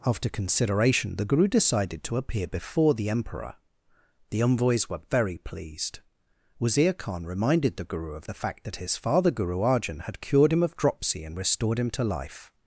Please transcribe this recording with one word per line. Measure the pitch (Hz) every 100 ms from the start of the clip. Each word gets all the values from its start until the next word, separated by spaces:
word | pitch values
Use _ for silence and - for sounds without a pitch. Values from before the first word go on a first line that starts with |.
After | 214 220 -
consideration | - 92 - 113 98 123 - 101 92
the |
Guru | 104 139 196
decided | 226 - 113 98 80
to | - 117
appear | - 110 87
before | 85 - - 156
the | 113 104
Emperor. | 113 110 62 58 - _ _ _ _ _ _ _
The | 107
envoys | 120 123 123 120 -
were | 85 -
very | 131 104 85
pleased. | - 87 80 78 - - _ _ _ _ _ -
Wazir | 117 131 170
Khan | 180 - 87
reminded | 82 92 117 165 139 90
the |
Guru | 85 85 80
of | 76
the | -
fact | - 104 -
that | - -
his | 90 -
father | 117 151 180
Guru | 117 87 90
Arjan | 113 127 - 78
had | - -
cured | - 139 147
him | 160
of | 170 -
dropsy | 143 - - 82
and | 80 82
restored | 95 - 110 117
him | 120
to | -
life. | 113 82 67 - - _